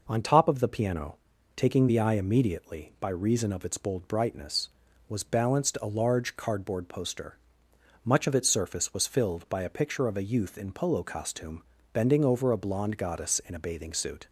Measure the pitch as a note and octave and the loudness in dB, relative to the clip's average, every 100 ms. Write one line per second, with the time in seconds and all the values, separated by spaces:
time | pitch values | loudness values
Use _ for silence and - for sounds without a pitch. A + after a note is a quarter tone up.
0 | - A2+ - D3+ E3 C3+ B2 - G2+ E2+ | -2 -4 6 8 8 2 0 0 -2 -2
1 | D2 - _ _ _ - B2+ C3+ C3 A#2 | -6 -12 _ _ _ 0 2 6 4 4
2 | A2 A2 F#2+ A#2 A#2 E2 - D#2+ - _ | 4 2 4 4 4 -2 -8 -14 -14 _
3 | G2 F2 G#2 A#2 A2 F#2+ F2 - G2+ F#2 | -4 0 2 2 0 -4 -6 -6 -6 -6
4 | E2+ G#2+ A#2 C#2+ C#2+ - - _ _ _ | -4 0 0 -4 -6 -6 -6 _ _ _
5 | _ G#2 - A#2 A#2+ C#3 C3 - G#2+ G#2 | _ -8 0 2 4 2 0 -4 -4 0
6 | A#2 B2 A#2+ - - G#2 F#2+ F#2 F2 - | 2 2 0 -6 -4 -4 -2 -6 -6 -8
7 | F2 - D#2+ - _ _ _ _ _ _ | -8 -8 -14 -16 _ _ _ _ _ _
8 | A2+ C#3 - C3+ - A2+ F2+ F2 - F#2+ | 2 2 4 2 2 0 -2 -4 -6 -2
9 | - C3+ G#2+ E2+ - G2 F2+ - D3+ - | 0 0 0 -2 -6 -4 -4 -4 -4 0
10 | B2 G2 G2 B2 F2+ - G2 - F3+ A#2 | -2 -2 0 0 -2 -6 -10 -4 -2 -2
11 | E2+ D#2 - - D#2+ E2 - _ _ A2+ | -2 -8 -8 -10 -10 -12 -16 _ _ 0
12 | A#2 D3 C#3+ B2 C3 G#2+ G2 F#2+ G#2 G#2+ | 4 4 4 2 2 0 -2 -2 -4 -4
13 | F#2 D#2+ D#2+ - - E2+ E2+ E2 D#2+ E2 | -6 -6 -4 -4 -4 -10 -8 -8 -8 -6
14 | D2+ D2 - | -8 -10 -16